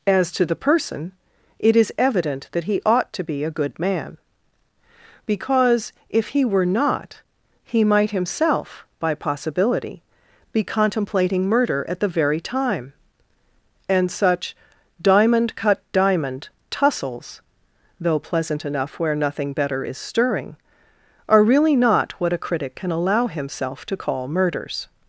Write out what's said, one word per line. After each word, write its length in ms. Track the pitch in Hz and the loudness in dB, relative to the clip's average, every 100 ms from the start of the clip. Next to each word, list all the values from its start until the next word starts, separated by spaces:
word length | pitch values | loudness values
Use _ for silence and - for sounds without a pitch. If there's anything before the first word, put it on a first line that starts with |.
| - | 2
As 240 | 190 175 | 2 0
to 140 | - | -2
the 100 | 165 | -2
person, 560 | 160 - 320 - - 170 _ _ _ _ _ | 0 0 0 -2 -8 -10 _ _ _ _ _
it 160 | 220 | 2
is 180 | 226 220 - | 4 2 2
evident 520 | 262 220 156 139 - | 0 2 -2 -6 -4
that 100 | 170 | -6
he 180 | 170 202 | -2 0
ought 280 | 202 240 - | 2 2 0
to 100 | - | -6
be 200 | 160 143 | -6 -4
a 80 | 156 | -4
good 280 | 156 143 - | -2 -4 -2
man; 380 | 185 180 135 156 _ _ _ _ _ _ _ _ - - - | -2 -2 -6 -14 _ _ _ _ _ _ _ _ -20 -14 -6
because, 680 | 202 - 269 254 240 - _ _ | -4 0 2 4 2 -2 _ _
if 200 | 226 214 | -2 0
he 140 | 285 | 0
were 220 | 254 196 | 2 2
not, 560 | 180 202 277 151 - - _ _ _ _ | 2 0 0 -2 -8 -20 _ _ _ _
he 180 | _ 226 | _ 2
might 260 | 214 208 214 | 4 4 2
himself, 760 | 202 180 - 320 202 - - - _ | -2 -4 0 0 0 -4 -18 -20 _
by 140 | 160 | -4
possibility, 880 | 147 160 143 160 151 214 185 - 175 _ _ _ _ _ | -2 -4 -4 -4 0 0 0 -4 -12 _ _ _ _ _
be 120 | 220 | -4
contemplating 840 | - 220 214 214 202 196 180 185 190 | -2 0 0 0 -2 0 0 0 2
murder 380 | 233 240 139 - | 0 2 -2 -4
at 120 | 180 | -2
the 80 | 202 | -2
very 340 | 165 147 156 | 2 0 0
time; 520 | - 254 269 165 131 _ _ _ _ _ _ _ _ _ - | -4 -4 -2 -4 -8 _ _ _ _ _ _ _ _ _ 0
and 220 | 190 185 | 0 0
such 460 | - 185 180 - - _ _ _ _ | 2 2 2 -4 -14 _ _ _ _
"diamond 560 | 190 196 226 233 233 | 4 6 6 2 0
cut 280 | - 214 196 _ | 0 0 0 _
diamond" 580 | 185 196 180 139 131 - _ _ | 0 2 2 -2 -6 -12 _ _
tussles, 720 | - 285 - 135 123 - - _ _ _ _ _ _ | 2 2 2 -6 -8 -14 -20 _ _ _ _ _ _
though 200 | 170 156 | -2 -2
pleasant 460 | - 165 160 151 | 0 -2 -2 -4
enough 340 | 147 143 139 - | -4 -4 -4 -2
where 160 | 160 | -2
nothing 380 | 151 147 - 143 | 0 -2 -2 -6
better 300 | 139 143 135 | -2 -2 -4
is 140 | 131 131 | -6 -10
stirring, 580 | - - 254 175 - - _ _ _ _ _ _ - | -4 0 0 0 -6 -16 _ _ _ _ _ _ 2
are 160 | 214 | 4
really 320 | 214 277 311 269 | 6 4 4 4
not 380 | 240 170 - - | 4 2 0 -2
what 100 | 175 | -2
a 60 | 170 | -2
critic 360 | - 165 139 | -4 -4 -4
can 160 | - 185 | -6 -4
allow 380 | 165 175 214 240 | -2 0 0 -2
himself 580 | 160 139 - 131 139 - | -4 -8 -6 -6 -6 -8
to 120 | 190 | -6
call 320 | - 135 127 | -4 -4 -2
murders. 580 | 175 185 117 - - - _ | 0 0 -2 -8 -12 -14 _